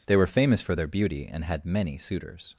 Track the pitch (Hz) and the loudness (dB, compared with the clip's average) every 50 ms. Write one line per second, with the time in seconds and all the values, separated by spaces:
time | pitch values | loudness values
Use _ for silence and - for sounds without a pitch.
0 | _ - 101 98 92 87 - 127 135 143 117 - - - 90 82 80 76 78 98 | _ 4 6 6 6 4 4 2 4 4 4 2 2 -2 -2 -2 -2 -4 -2 -2
1 | 104 92 78 71 - 50 - 82 78 82 85 76 73 85 90 107 98 78 69 71 | -2 0 -2 -6 -8 -8 -8 -8 -4 -4 -4 -4 -2 -2 -2 -2 -2 -2 -6 -8
2 | - - 98 85 - - - 82 - - - | -8 -6 -6 -6 -6 -10 -16 -16 -18 -20 -18